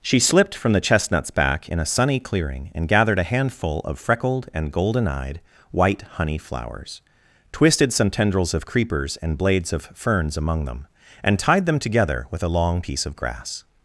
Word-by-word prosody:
She 130 - +3
slipped 180 +11 +5
from 115 -4 +1
the 95 - +3
chestnut's - - +2
back 70 +5 0
in 85 - -4
a 80 - -2
sunny 130 - +2
clearing 75 -11 -5
and 80 +1 -4
gathered 110 0 +4
a - - +2
handful 125 - -2
of - - -7
freckled 130 +2 -1
and 80 -2 -4
golden 105 - 0
eyed, 70 +3 -7 0.3
white 95 +3 +2
honey 75 -3 -3
flowers, 60 -3 -11 0.5
twisted 150 -4 +5
some 110 -2 +3
tendrils 95 -4 0
of 80 - -3
creepers 85 - -2
and 80 -1 -5
blades 95 -2 +1
of - - -5
ferns 75 0 -1
among 80 -1 -2
them, 65 +1 -11 0.3
and 100 +1 +3
tied 195 - +3
them 160 -3 +2
together 115 -3 0
with - - -7
a 90 - -1
long 85 +1 0
piece 70 -6 -3
of - - -9
grass. 60 0 -7
90 Hz, 185 wpm, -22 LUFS, 80-120 Hz, 0.5 s, slipped